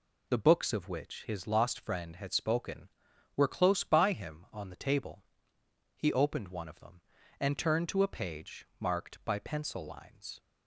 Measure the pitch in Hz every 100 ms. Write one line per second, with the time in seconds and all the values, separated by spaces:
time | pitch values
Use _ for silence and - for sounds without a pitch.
0 | _ _ _ 117 151 165 - 104 - 85
1 | - - - 101 104 107 120 - - 90
2 | 85 85 95 - - 120 - 80 87 _
3 | _ _ _ - 139 - 180 202 - 160
4 | 196 131 85 78 90 110 98 90 135 143
5 | - 87 _ _ _ _ _ _ _ _
6 | 147 131 143 139 92 90 82 - 85 90
7 | _ _ - _ 143 143 160 160 175 190
8 | 196 - 95 78 78 - - _ 92 87
9 | - - - 104 - 151 151 95 80 -
10 | 85 - - - _ _